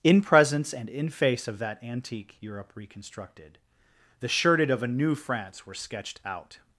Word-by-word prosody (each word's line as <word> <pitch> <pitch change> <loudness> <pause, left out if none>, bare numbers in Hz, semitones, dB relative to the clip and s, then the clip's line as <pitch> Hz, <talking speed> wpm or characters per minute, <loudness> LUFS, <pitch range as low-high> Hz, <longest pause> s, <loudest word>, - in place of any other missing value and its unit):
In 185 +5 +7
presence 150 -4 +5
and 120 -3 -10
in 145 +4 -5
face 130 -5 0
of 115 -4 -8
that 110 -1 -7
antique 120 -3 -10
Europe 100 -2 -14
reconstructed, 100 -2 -17 0.6
the 120 - -5
shirted 165 -2 +4
of 130 -2 0
a 125 - -2
new 145 +5 0
France 125 -10 -7
were - - -17
sketched - - -10
out. - - -11
125 Hz, 170 wpm, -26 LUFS, 110-150 Hz, 0.6 s, In